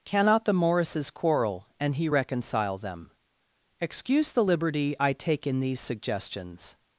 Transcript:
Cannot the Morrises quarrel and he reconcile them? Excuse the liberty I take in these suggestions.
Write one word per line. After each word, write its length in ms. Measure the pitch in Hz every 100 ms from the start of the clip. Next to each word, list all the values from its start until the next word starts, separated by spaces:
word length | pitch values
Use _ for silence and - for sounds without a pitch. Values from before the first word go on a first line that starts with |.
Cannot 400 | - 202 208 220
the 80 | -
Morrises 580 | 185 170 175 165 160 143
quarrel 560 | - 165 147 110 92 - _
and 160 | 143
he 140 | 139 160
reconcile 720 | 143 127 123 - 117 104 98
them? 320 | 101 87 80 _ _ _ _ _ _ _
Excuse 500 | 170 - - 277 302
the 140 | -
liberty 520 | 202 165 165 147 143 147
I 140 | 143
take 340 | 135 - 151 143
in 140 | 131
these 200 | 131 131
suggestions. 960 | - 117 - 101 - 101 90 87 - - _